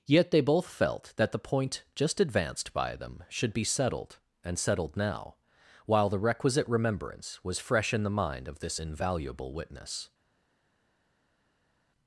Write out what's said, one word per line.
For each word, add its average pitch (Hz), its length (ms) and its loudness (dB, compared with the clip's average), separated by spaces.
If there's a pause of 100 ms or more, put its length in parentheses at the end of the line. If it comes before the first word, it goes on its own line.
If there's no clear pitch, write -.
Yet 170 260 6
they 160 100 8
both 147 260 4
felt - 500 -2
that - 140 4
the 113 80 -4
point - 440 -2 (120)
just 156 260 0
advanced 101 520 0
by 62 220 -2
them 64 340 -12
should - 240 -2
be 113 100 0
settled - 560 -2 (240)
and 87 140 -4
settled 92 380 0
now 101 400 -4 (540)
while 107 220 4
the 101 80 0
requisite 117 480 2
remembrance 110 760 -2
was 90 140 -4
fresh - 380 0
in 107 80 0
the 104 80 0
mind 78 360 -2
of 73 120 -10
this - 200 -6
invaluable 78 760 -4
witness. - 560 -10 (2000)